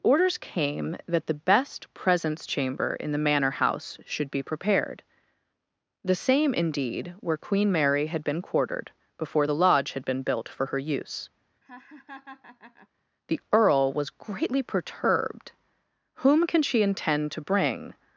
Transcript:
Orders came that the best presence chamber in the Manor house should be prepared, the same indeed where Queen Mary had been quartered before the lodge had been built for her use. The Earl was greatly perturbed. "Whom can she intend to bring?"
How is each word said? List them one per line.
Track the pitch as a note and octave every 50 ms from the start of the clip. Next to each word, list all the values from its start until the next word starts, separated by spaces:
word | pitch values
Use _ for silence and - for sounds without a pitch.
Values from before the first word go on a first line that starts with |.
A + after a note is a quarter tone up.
| -
Orders | G#3+ C4+ D#4+ F4+ F#4 F4 -
came | - - - F#3 D3+ C#3+ D3 D3+ D3 D3+ F3 - -
that | - E3+ E3 -
the | - D#3
best | D3+ _ - G3 A#3+ C#4+ - - - - _ _
presence | - - F#3+ F3+ F3 - D#3 D3+ - -
chamber | - - - C3+ C3 C3+ - - B2 - -
in | - D3+
the | D3 D3
Manor | D3+ D3+ D3 C#3+ C#3 C3+
house | C3+ - C3 B2 - D#3+ - - - - -
should | - - - D3 C#3
be | - C#3 -
prepared, | - D#3 - - G#3 G3+ D#3 - - - - _ _ _ _ _ _ _ _ _ _ _ _ _ _ _ _ _ _ _ _ -
the | F3+ F#3
same | - - - C4 C#4+ D#4 D4 -
indeed | - E3+ D#3+ D3 D3 C3+ A#2+ G#2 G#2+ D3 F3 F3 F#3
where | - F3 D#3+
Queen | - - - G3+ G3 G#3 G#3
Mary | F#3 D#3+ D3 C#3 C#3 C#3+ D3+
had | D#3 E3+ E3 D#3
been | D3 C#3+ E3
quartered | F#3 - - D3+ C3 - - - - - _ _ _ _ _ -
before | D#3 - - D3+ D3
the | D3+ D3
lodge | D#3 F3+ F#3 D#3+ C#3 C3+ -
had | - C3+ C3+
been | - C3 C3
built | C3+ C#3+ B2+ A2+ -
for | - - - C#3
her | - -
use. | C3+ C#3 D#3 D3 - - - - - - - _ _ _ _ _ _ _ - B3 B3+ - - D4+ C#4 _ - C4+ C4+ C#4 C#4 C4+ C4 _ - B3 _ - A#3 _ _ G3+ _ _ _ _ _ _ _ _
The | - E3 - _ _
Earl | - A3+ A3 F#3 C#3+ C#3 C3+ C3+
was | C#3 D3+ D3 -
greatly | _ _ - - G3 G3+ C#4+ - B3 C#4
perturbed. | B3 - - F3+ - - - - - - F3+ - - - - - _ - _ _ _ _ _ _ _ _ _ _ _ _ _ -
"Whom | - C4+ D4 D#4+ E4+
can | - - E4
she | D4 - - A3+
intend | G#3 G3+ G3 - - - D3+ D3+ D3+ D3+
to | - E3
bring?" | D3 - G3 G3+ E3 C3+ G#2+ D#2+ D#2+ C2+ - _ _ _ _